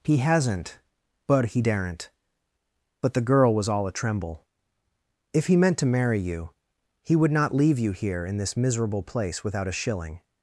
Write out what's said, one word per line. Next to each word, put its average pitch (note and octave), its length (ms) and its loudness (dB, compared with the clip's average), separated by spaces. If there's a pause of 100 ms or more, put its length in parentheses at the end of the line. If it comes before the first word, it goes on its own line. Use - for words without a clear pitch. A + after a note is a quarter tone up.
He D3+ 140 2
hasn't; B2+ 600 0 (480)
but C3+ 200 4
he B2 140 0
daren't!" G2+ 520 -2 (880)
But B2+ 140 -2
the B2+ 60 0
girl B2 340 4
was G#2+ 140 0
all G2+ 180 -2
a F2+ 60 -6
tremble." F2+ 520 -6 (880)
If D#3 140 0
he F3+ 100 4
meant F3+ 220 2
to - 80 0
marry A#2+ 340 0
you, E2+ 300 -6 (520)
he E3 140 0
would D#3 160 2
not D3 220 0
leave C#3+ 240 4
you A2 140 0
here F#2 320 -4
in G2+ 120 -4
this G2+ 200 -4
miserable A2+ 460 -2
place G2 400 -6
without G2 240 -4
a F#2 60 -4
shilling." E2+ 480 -6 (220)